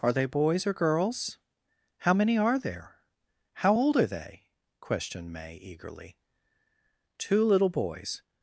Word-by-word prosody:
"Are 120 Hz, -, +3 dB
they 130 Hz, +2 st, 0 dB
boys 155 Hz, +7 st, 0 dB
or 200 Hz, -, 0 dB
girls? 175 Hz, +7 st, -1 dB, 0.6 s
How 180 Hz, -, +3 dB
many 210 Hz, +4 st, +3 dB
are 230 Hz, +5 st, +3 dB
there? 270 Hz, -, -9 dB, 0.5 s
How 200 Hz, +2 st, +3 dB
old 270 Hz, +7 st, +3 dB
are 235 Hz, -, +4 dB
they?" -, -, -12 dB, 0.3 s
questioned 85 Hz, -2 st, -6 dB
May 80 Hz, 0 st, -12 dB
eagerly. 90 Hz, -2 st, -16 dB, 1.0 s
"Two 210 Hz, +2 st, +1 dB
little 195 Hz, -3 st, +4 dB
boys. 180 Hz, -, -5 dB
185 Hz, 135 wpm, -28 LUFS, 130-215 Hz, 1.0 s, are